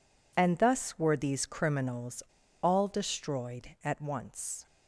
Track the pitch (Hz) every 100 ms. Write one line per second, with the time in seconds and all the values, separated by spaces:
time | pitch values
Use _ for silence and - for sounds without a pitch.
0 | _ _ _ - 180 170 226 262 - -
1 | 160 151 143 135 - - 160 143 127 123
2 | 120 - - _ _ _ 170 190 202 202
3 | - - - 139 120 123 - - 147 147
4 | 147 135 104 - - - - _